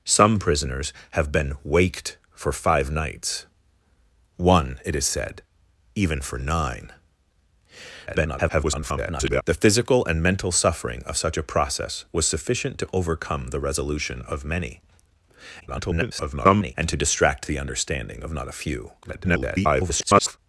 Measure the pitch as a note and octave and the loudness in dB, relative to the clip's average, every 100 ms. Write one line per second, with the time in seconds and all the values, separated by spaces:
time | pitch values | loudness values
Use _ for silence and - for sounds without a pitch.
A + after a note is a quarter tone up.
0 | - - G#2+ G#2+ F#2 D2 C#2 C2 C#2+ - | 0 6 6 6 2 0 0 -6 -8 -10
1 | - - D2 D2+ C#2+ C2+ C#2+ D#2 F#2+ - | -4 -2 0 0 -2 -6 2 4 4 0
2 | - - _ - D2+ - - D2+ C2+ D2+ | -12 -12 _ -6 -4 -2 2 2 2 -2
3 | D2+ G1+ - - - _ _ _ _ _ | -4 -6 -8 -8 -12 _ _ _ _ _
4 | _ _ _ - F2+ F2+ C2 C2 - C#2 | _ _ _ 2 6 6 4 -6 -6 -2
5 | - - - - _ _ _ _ _ - | -2 -2 -6 -10 _ _ _ _ _ -2
6 | F#2 D2 C2+ B1+ C2+ E2 C#2 G#1+ - - | 0 0 -6 -6 -2 -2 -2 -4 -14 -20
7 | _ _ _ _ _ _ _ - - - | _ _ _ _ _ _ _ -20 -20 -16
8 | - - D#2 C2 E2+ D#2+ D#2 D2+ D2+ C#2+ | -4 0 0 2 2 4 2 0 -4 -4
9 | - D#2+ - - - - A2 G#2+ - B2+ | -4 -2 0 0 2 4 6 6 4 2
10 | - E2 E2+ F#2+ F#2+ - F#2+ F2 B1 B1 | 4 2 2 2 0 2 2 0 -6 -8
11 | - D#2+ E2 D#2+ D2+ - C#2 - - - | -6 -4 -2 -2 -2 0 0 -2 -6 -8
12 | - E2+ - F2 - A#2+ C#3 - - - | -4 -2 0 0 0 -2 -2 -6 -2 -2
13 | E2 D#2+ - D2 B1 C#2+ C#2+ C#2+ C#2 D2+ | 0 -2 -2 -4 -4 -4 -2 -2 -2 -2
14 | - B1 A#1+ C#2+ C#2+ F2 B1 - _ _ | -4 -8 -8 -8 -4 -4 -4 -10 _ _
15 | _ _ _ - - - - - - E2 | _ _ _ -20 -20 -18 -10 -6 0 0
16 | - - D2+ C#2+ F#2+ G#2 D#2 - D#2+ D2 | 0 -2 -6 4 6 6 0 -4 -4 -2
17 | D2 - D#2 C#2 - C#2+ C#2 C2+ - C#2+ | -2 2 2 2 -6 -6 -6 -6 -6 -6
18 | G#1 - D#2 D#2 C#2 - - A1 - - | -8 -12 -10 -8 -8 -8 -6 -6 -10 -18
19 | - - F2+ E2+ - - G2 C#2 F2 - | -16 -4 0 0 0 0 2 2 2 -2
20 | - G2+ - - | 6 4 4 -6